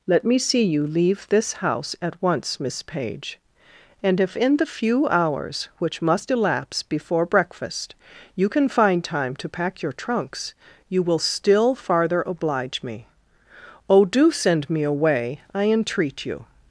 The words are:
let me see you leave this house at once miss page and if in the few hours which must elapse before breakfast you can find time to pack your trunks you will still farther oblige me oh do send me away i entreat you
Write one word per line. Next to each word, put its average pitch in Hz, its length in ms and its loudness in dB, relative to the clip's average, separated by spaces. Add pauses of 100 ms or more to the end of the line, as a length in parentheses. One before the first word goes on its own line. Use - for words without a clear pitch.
let 175 180 2
me 247 140 4
see 247 240 0
you 151 240 2
leave 175 420 0
this 220 240 2
house - 480 -4
at 170 200 -6
once 175 380 -2
miss 131 220 -6
page - 580 -10 (600)
and 185 180 2
if 190 160 0
in 262 220 2
the 302 80 2
few 247 420 0
hours - 680 -2
which - 240 -4
must 165 300 0
elapse 175 520 -2
before 165 420 -2
breakfast - 720 -2 (400)
you 190 140 0
can 285 180 2
find 190 360 2
time 139 320 -4
to - 120 -12
pack 175 340 -6
your 147 120 -4
trunks - 640 -6 (340)
you 185 140 0
will 170 160 2
still 214 560 2
farther 170 480 0
oblige 143 580 -4
me 117 240 -10 (840)
oh 196 160 8
do 269 260 4
send 170 380 0
me 160 140 0
away 147 580 0 (120)
i 202 120 0
entreat 214 600 0
you 95 200 -8 (240)